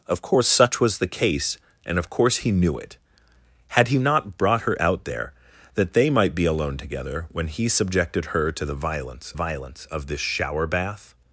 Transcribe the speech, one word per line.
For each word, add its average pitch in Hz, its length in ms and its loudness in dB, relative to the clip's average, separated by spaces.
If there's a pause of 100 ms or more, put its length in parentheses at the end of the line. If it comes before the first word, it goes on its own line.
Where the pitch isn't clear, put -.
Of 90 140 -2
course 127 260 4
such - 320 4
was 117 180 2
the - 100 0
case, 87 500 -2 (280)
and 87 120 -2
of 85 120 -2
course 123 280 2
he 120 140 -2
knew 87 260 2
it. - 200 -14 (720)
Had 120 180 4
he 131 100 2
not 131 400 0
brought 110 260 2
her - 180 -2
out 85 240 0
there, 58 280 -6 (420)
that 92 180 0
they 131 160 4
might 101 260 4
be 87 100 2
alone 78 320 0
together 67 540 -8
when 82 160 -4
he 113 220 -2
subjected 92 560 0
her 80 260 0
to 78 140 -6
the 71 100 -4
violence 71 560 -6
violence 76 540 -8
of 76 200 -8
this 71 140 -6
shower 78 460 -2
bath? 92 480 -6 (180)